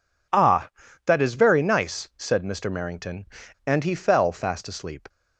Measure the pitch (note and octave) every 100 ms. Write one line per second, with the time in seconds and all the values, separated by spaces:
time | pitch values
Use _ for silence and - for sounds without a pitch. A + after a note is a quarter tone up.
0 | _ _ _ G3 D3+ F2 - _ - _
1 | - E3+ C3 B2 A3+ D#3 E3 G3+ F2 -
2 | - _ - G#2 F#2+ G2 G#2 F#2 F2 F2
3 | F2+ F2+ G#2 - - _ - D3 D3+ F3
4 | - D#3+ F2 - G2 E2+ - - E2+ D2+
5 | - _ _